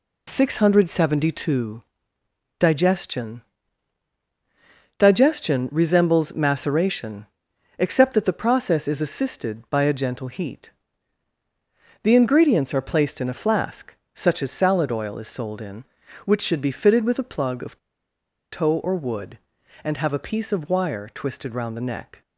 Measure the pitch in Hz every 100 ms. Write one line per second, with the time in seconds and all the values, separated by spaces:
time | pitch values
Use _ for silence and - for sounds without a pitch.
0 | _ _ - - 269 - 208 202 175 -
1 | 160 147 156 - - 131 113 113 _ _
2 | _ _ _ _ _ _ 170 147 180 185
3 | - 139 113 120 _ _ _ _ _ _
4 | _ _ _ _ _ _ _ _ _ _
5 | 202 196 277 311 - 131 127 151 165 175
6 | 175 165 156 - 147 139 147 147 190 -
7 | 113 101 104 _ _ _ _ - - -
8 | 262 220 - - 226 254 - 160 147 139
9 | 151 - 262 - 117 110 - 143 143 139
10 | 131 123 127 - 156 - - _ _ _
11 | _ _ _ _ _ _ _ _ _ _
12 | 214 247 233 294 320 190 135 139 131 160
13 | 147 - 127 123 208 214 - - - _
14 | _ - 185 - 131 - 185 190 143 113
15 | 107 110 110 - 110 107 104 101 - _
16 | _ - - 202 - 156 139 - 208 233
17 | 220 247 240 - 131 127 - - _ _
18 | _ _ _ _ _ - 156 160 180 185
19 | 131 107 101 - _ _ _ - 156 139
20 | 151 143 - 220 214 196 147 185 180 107
21 | 104 - 139 - 127 117 117 113 123 98
22 | - - _